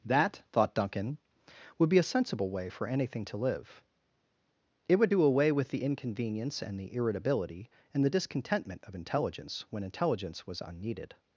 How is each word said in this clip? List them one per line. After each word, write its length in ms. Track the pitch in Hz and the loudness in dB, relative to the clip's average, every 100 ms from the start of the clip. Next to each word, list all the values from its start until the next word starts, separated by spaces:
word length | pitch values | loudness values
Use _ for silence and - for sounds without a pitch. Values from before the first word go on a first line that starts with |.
That, 400 | 110 131 180 - _ | 2 2 2 -2 _
thought 220 | 117 110 | 2 2
Duncan, 460 | - 101 101 107 151 _ _ - - - - | 2 -2 -2 -4 -6 _ _ -20 -20 -20 0
would 120 | 160 | 6
be 80 | 185 | 6
a 60 | |
sensible 460 | 165 254 - 110 95 | 4 0 0 -2 -2
way 200 | 95 92 | -2 -6
for 180 | - 107 | -6 -2
anything 380 | 131 127 117 | 0 0 -4
to 120 | 101 104 | -6 -2
live. 460 | 127 85 - - _ _ _ _ _ _ _ _ _ _ - | -2 -2 -8 -20 _ _ _ _ _ _ _ _ _ _ 2
It 80 | 185 | 4
would 140 | 220 | 6
do 160 | 196 | 6
away 280 | 147 131 151 | 6 6 4
with 180 | 143 127 | 4 0
the 140 | 123 | -2
inconvenience 800 | 135 143 123 107 117 107 127 - | -2 -2 -4 -4 -4 -2 -4 -6
and 180 | - 98 | -6 -6
the 140 | 98 | -6
irritability 760 | 123 117 98 113 127 87 85 110 _ _ | -2 0 0 0 0 -2 -8 -14 _ _
and 100 | 143 | 2
the 80 | 139 | 4
discontentment 720 | 180 - 143 - 208 - 90 | 2 -2 -6 -2 -2 -2 -12
of 100 | - | -10
intelligence 680 | 92 82 139 110 - - - - | -12 -2 0 0 -4 -12 -12 -8
when 140 | 107 | -8
intelligence 640 | 95 - 175 107 92 82 - | -6 -2 0 0 -4 -10 -12
was 140 | 87 | -10
unneeded. 540 | - 85 107 113 - - _ | -10 -8 -6 -6 -10 -16 _